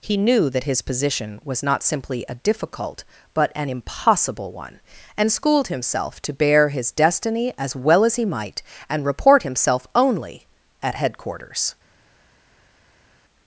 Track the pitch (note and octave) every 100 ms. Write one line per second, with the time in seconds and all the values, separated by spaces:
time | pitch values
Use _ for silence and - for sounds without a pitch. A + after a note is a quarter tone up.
0 | - G3+ G#3 B3 D3 B2+ C#3 C3 - B2+
1 | C#3+ - G#2 G#2 D3 B2+ C#3+ C#3 - D3
2 | - B2+ - B2 G3+ A3 - - G2 -
3 | - _ _ - D3+ - C#3+ B2+ - -
4 | - G3 - G#2+ F#2+ F2 B1+ - _ -
5 | - - G#3+ - D4+ D4 C4 C3+ A#2+ G#2
6 | C#2+ - - C#3 D3 D3+ D3 C#3+ A#2+ -
7 | D#3 - A3+ A3+ B3 - C#3 C3+ C3 F3
8 | A3+ A3+ A3 B2 G#2 - - - - D3+
9 | C#3 - C4+ C#4 C#3 B2+ - B2+ - A#3
10 | C4 F#3+ F#2+ - _ _ _ _ C3+ -
11 | C#3 - G#2+ E2+ B1 - - - _ _
12 | _ _ _ _ _ _ _ _ _ _
13 | _ _ _ _